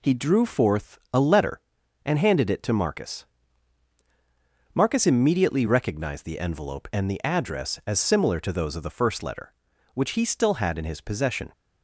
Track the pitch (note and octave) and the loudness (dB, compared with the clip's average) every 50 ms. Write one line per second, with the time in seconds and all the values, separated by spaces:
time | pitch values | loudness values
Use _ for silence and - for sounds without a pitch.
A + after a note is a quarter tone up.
0 | - C#3+ C3 B2 C3+ D3 F3+ A3+ A#3+ - - - A#2+ G#2 G2+ G#2 - _ - _ | 2 2 0 0 2 2 4 4 2 2 2 2 4 4 4 2 -2 _ -20 _
1 | _ _ - B2+ C#3 D3 F#3+ G#3 - - - - _ _ _ _ _ _ _ _ | _ _ 2 2 4 6 4 4 4 2 -6 -8 _ _ _ _ _ _ _ _
2 | _ C3+ D3+ C#3+ F3+ G#3+ G3 D#3 A#2 F2+ - - - - A#2 G#2 F2+ D#2 - - | _ -2 0 2 4 4 4 4 2 0 -2 -2 0 0 0 2 0 -2 -4 -8
3 | - - - - - _ _ _ _ _ _ _ _ _ _ _ _ _ _ _ | -12 -12 -14 -16 -18 _ _ _ _ _ _ _ _ _ _ _ _ _ _ _
4 | _ _ _ _ _ _ _ _ _ _ _ _ _ _ _ - G3 A3+ - C4 | _ _ _ _ _ _ _ _ _ _ _ _ _ _ _ 0 2 2 2 2
5 | - F3 C3 A#2+ B2+ D3 F3 F#3 F#3 - - C3+ A#2+ G#2 A#2 B2 - - D#2+ D#2 | 2 4 4 4 4 4 4 2 2 2 2 0 2 2 2 2 2 -2 -6 -6
6 | D#2+ D2+ C#2+ C#2+ - E2 D#2+ - F2 F2 D#2+ D2 D2+ C#2 C#2 - _ - - G2+ | -6 -6 -8 -8 -10 -10 -8 -4 -4 -4 -4 -4 -6 -8 -8 -10 _ -6 -4 -2
7 | G2 F#2+ G2 - - C#3+ F3 F3 C3+ - D2 C2+ - - - - _ - G#2 - | -2 -2 -2 -2 -4 -2 -2 -2 -2 -4 -6 -8 -6 -8 -10 -8 _ -4 -4 -2
8 | - - G#3 G#3+ F#3 A#2 F2+ D#2+ - G2+ E2 F2+ D#2+ D2+ - E2 D2+ E2 - - | 0 2 2 4 4 2 0 0 -2 -4 -2 -2 -2 -2 -4 -6 -8 -8 -2 0
9 | B2 A2+ - - - C#2 A1 - - - _ _ _ _ _ _ _ _ _ B2+ | -2 -2 0 -4 -8 -8 -8 -10 -14 -18 _ _ _ _ _ _ _ _ _ -4
10 | C3+ - - A3+ A#3 - - _ A#3 G#3+ F#3+ A#2 G2+ F2 E2 F2 D#2+ D#2+ D#2+ - | -4 -2 -2 -2 -2 -2 0 _ 0 0 2 0 -2 -2 -2 -2 -4 -6 -6 -8
11 | _ - G#2 G#2+ C#3 B2 - - - - _ _ _ _ _ _ | _ -8 -4 -2 -2 -2 -2 -4 -10 -10 _ _ _ _ _ _